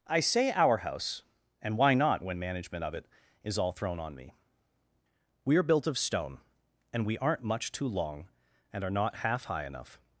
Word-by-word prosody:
I 165 +1 +3
say 245 - +4
our 165 - +6
house, - - -5 0.4
and 110 0 -3
why 140 +2 +7
not 145 +4 +4
when 90 -1 -5
management 90 0 -6
of - - -4
it - - -8 0.4
is 105 -1 -3
all 90 -4 +1
thrown 90 -1 -5
on 80 -2 -8
me. 65 0 -17 1.1
We 140 +3 +5
are 180 - +5
built 160 -3 +3
of 150 -5 0
stone; 65 - -1 0.5
and 115 -2 -1
we 110 +1 -1
aren't 150 0 0
much 110 +1 -2
too 140 - -3
long, 75 - -4 0.5
and 100 - -5
are 95 - -2
not 100 +3 0
half 120 +2 -1
high 75 -3 -4
enough. 65 -3 -13
110 Hz, 195 wpm, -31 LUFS, 90-140 Hz, 1.1 s, why